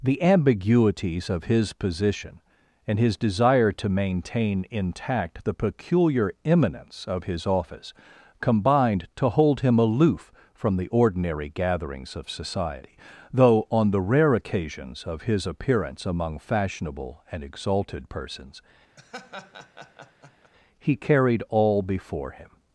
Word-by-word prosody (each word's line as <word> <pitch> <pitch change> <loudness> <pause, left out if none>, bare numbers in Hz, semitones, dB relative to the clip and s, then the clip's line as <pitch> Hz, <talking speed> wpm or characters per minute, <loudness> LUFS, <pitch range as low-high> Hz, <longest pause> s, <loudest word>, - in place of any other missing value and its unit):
The 135 +5 0
ambiguities 115 - +3
of 90 -4 -3
his 110 -4 +1
position, 100 +3 -3 0.5
and 105 - -1
his 115 -4 +2
desire 120 +1 +4
to 105 - -5
maintain 95 +1 -2
intact 95 -6 -5
the - - -1
peculiar 150 - 0
eminence 160 -2 0
of 90 -1 -5
his 85 -3 -6
office, 95 -4 -3 0.5
combined 115 -5 +2
to 130 - +2
hold 150 -1 +3
him 125 -3 +3
aloof 115 +8 +3 0.2
from 95 - -1
the 90 -1 -4
ordinary 90 -11 +1
gatherings 85 -6 -5
of - - -10
society, - - -7 0.4
though 120 -4 +6
on 110 -3 +3
the 100 -1 +1
rare 135 +8 +4
occasions 75 - -5
of 80 -2 -9
his 105 -5 -1
appearance - - -3
among 85 -4 -4
fashionable 95 - -5
and - - -9
exalted 100 +8 -5
persons, 65 +1 -12 2.2
he 145 - 0
carried 130 -6 +3
all 110 -2 +3
before 95 -1 -6
him. - - -20
105 Hz, 120 wpm, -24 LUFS, 90-120 Hz, 2.2 s, though